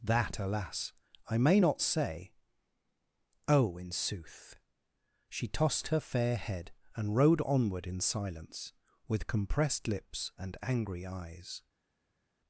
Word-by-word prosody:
"That, 115 0 +1
alas! 100 -3 -3 0.4
I 115 - +1
may 150 - +7
not 190 -4 +5
say." 95 - 0 1.1
"Oh, 130 -12 +5
in 90 0 -10
sooth!" 90 -2 -4 0.7
She - - -4
tossed 155 -3 +1
her 155 +1 +3
fair 120 -4 0
head 95 -5 -7 0.2
and 105 -1 -2
rode 150 +5 +7
onward 115 - +1
in 90 0 -6
silence, 90 -6 -3 0.3
with 105 -6 -2
compressed 130 +8 0
lips 105 -4 -4
and 95 -1 -9
angry 105 -8 -3
eyes. 90 -2 -10
105 Hz, 120 wpm, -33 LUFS, 90-130 Hz, 1.1 s, may